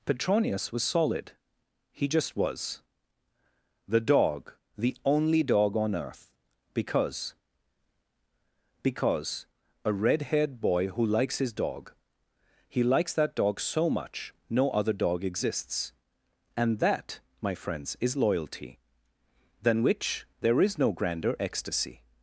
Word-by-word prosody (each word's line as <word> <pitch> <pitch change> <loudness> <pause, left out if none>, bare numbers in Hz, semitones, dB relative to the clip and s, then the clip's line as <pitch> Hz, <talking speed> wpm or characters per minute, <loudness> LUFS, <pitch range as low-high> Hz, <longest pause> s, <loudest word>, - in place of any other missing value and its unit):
Petronius 145 - +1
was 120 0 -1
solid; 165 -3 +1 0.6
he 140 - -1
just 160 +2 0
was - - -2 1.1
The 115 +3 +3
dog, 110 - +3 0.2
the 120 +4 0
only 155 +3 +4
dog 105 -7 +3
on 110 -1 +1
earth, - - -7 0.4
because - - -1 1.5
Because - - -1 0.4
a 105 - +2
red 120 +10 +1
haired 150 -4 +2
boy 90 -2 +2
who 115 +5 0
likes 110 +5 +1
his 130 -4 -1
dog, - - -4 0.8
He 125 - -1
likes 130 +8 +3
that 150 -1 +1
dog 100 0 +1
so 160 +1 +1
much - - -5 0.2
no 130 +4 +2
other 105 +1 +1
dog 90 -3 0
Exists 90 -2 -2 0.6
and 115 -2 +1
that, - - 0 0.2
my - - -2
friends, 75 -5 -5
is 125 +3 0
loyalty, 75 - -1 0.8
Than 115 -1 +3
which - - +1 0.2
there 115 +3 +4
is 200 0 +2
no - - +4
grander 85 -1 -1
ecstasy. - - -2
115 Hz, 125 wpm, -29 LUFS, 100-140 Hz, 1.5 s, only